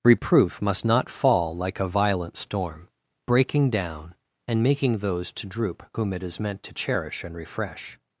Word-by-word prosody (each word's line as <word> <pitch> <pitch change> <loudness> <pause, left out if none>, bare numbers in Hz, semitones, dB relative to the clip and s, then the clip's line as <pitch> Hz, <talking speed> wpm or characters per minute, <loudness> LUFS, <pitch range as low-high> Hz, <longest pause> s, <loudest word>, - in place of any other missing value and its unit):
Reproof 115 -5 +5
must 100 -2 +1
not 115 +2 +3
fall 90 - +3
like 90 +2 -4
a 95 - 0
violent 95 -2 +1
storm, 90 -4 -5 0.4
breaking 130 +3 +4
down 85 -6 -4 0.3
and 115 -1 +1
making 135 -3 +3
those 90 -3 -3
to - - -5
droop 100 -2 -4
whom 110 -3 -1
it 95 0 -5
is 85 -2 -4
meant 100 -2 -4
to - - -11
cherish - - -2
and 85 0 -9
refresh. 80 -1 -7
100 Hz, 170 wpm, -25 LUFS, 90-115 Hz, 0.4 s, Reproof